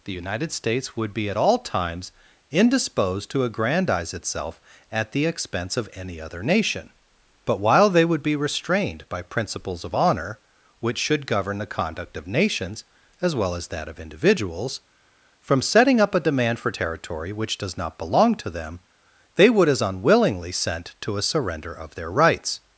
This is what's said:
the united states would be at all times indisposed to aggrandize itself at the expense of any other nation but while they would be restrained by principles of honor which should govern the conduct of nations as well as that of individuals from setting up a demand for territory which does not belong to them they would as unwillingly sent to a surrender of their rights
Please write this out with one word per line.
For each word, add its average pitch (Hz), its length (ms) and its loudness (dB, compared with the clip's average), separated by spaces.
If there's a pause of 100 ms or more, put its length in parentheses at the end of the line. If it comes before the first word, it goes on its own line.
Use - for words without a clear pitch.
the 98 80 -8
united 101 380 -6
states - 460 -4
would 110 160 -4
be 107 160 -4
at 95 80 -2
all 190 220 4
times 90 520 -4 (380)
indisposed 135 800 2
to 135 120 0
aggrandize 117 680 0
itself - 480 -8 (300)
at 110 200 -4
the 143 140 0
expense 95 520 -4
of 110 160 -6
any 90 260 -10
other 80 240 -10
nation 156 480 0 (540)
but 107 140 0
while 143 320 6
they 170 120 6
would 165 200 0
be 151 120 0
restrained 147 760 -4
by 90 120 -6
principles 95 600 -6
of 82 100 -8
honor 110 460 0 (400)
which 117 180 -2
should 147 300 -2
govern 101 320 -2
the 104 140 -6
conduct 85 440 -6
of 76 80 -10
nations 110 580 -2 (380)
as 175 140 0
well 95 180 0
as 85 140 -6
that 78 200 -8
of 78 120 -14
individuals 95 840 0 (580)
from 135 220 2
setting 240 400 6
up 202 140 2
a 170 100 2
demand 123 320 2
for - 140 -2
territory 85 640 -4
which 107 240 -4
does 95 200 -6
not 85 200 -6
belong 170 380 4
to - 140 -8
them 80 300 -8 (560)
they 196 140 10
would 202 180 4
as 135 140 2
unwillingly 98 720 2
sent 82 480 -4
to 101 160 -4
a 104 40 -2
surrender 85 520 -4
of 80 220 -14
their 85 160 -8
rights 135 500 2 (160)